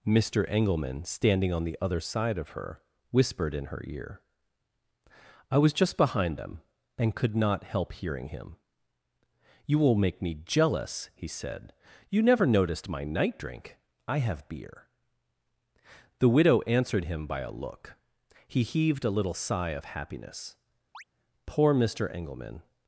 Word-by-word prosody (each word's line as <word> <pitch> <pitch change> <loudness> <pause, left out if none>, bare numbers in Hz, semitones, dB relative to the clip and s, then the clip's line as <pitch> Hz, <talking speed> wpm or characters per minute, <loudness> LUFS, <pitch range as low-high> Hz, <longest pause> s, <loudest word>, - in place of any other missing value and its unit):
Mister 110 -1 +3
Engelman, 85 -10 -1
standing 95 -2 +2
on 85 -1 -2
the 80 -1 -5
other 90 -2 -1
side 110 +4 -2
of 75 - -8
her, - - -11 0.3
whispered 95 - +2
in 70 -2 -5
her - - -10
ear. - - -11 1.3
I 135 - +5
was 150 0 +6
just 185 +3 +3
behind 95 - +2
them, - - -12 0.4
and 115 -3 0
could 115 -3 -1
not 105 -6 +1
help - - -3
hearing - - -7
him. - - -13 1.1
"You 150 +1 +3
will 140 -7 +5
make 95 -3 0
me 85 -3 -3
jealous," 150 - 0
he - - -10
said; - - -7 0.3
"you 210 +2 +2
never 240 -3 +6
noticed 95 -8 +2
my 70 - -6
night 75 +1 -1
drink - - -12 0.3
I 145 +5 0
have 95 - -3
beer." - - -14 1.3
The 125 - +7
widow 160 +7 +7
answered 120 -5 +1
him 80 -3 -6
by 70 - -4
a 65 - -8
look; - - -12 0.5
he 125 - +1
heaved 155 +3 0
a 105 -4 0
little 95 -5 0
sigh 90 -2 -2
of 70 -1 -9
happiness. - - -9 0.9
Poor 150 -1 +4
Mister 115 -5 +1
Engelman! 80 -6 -11
105 Hz, 150 wpm, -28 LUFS, 85-130 Hz, 1.3 s, The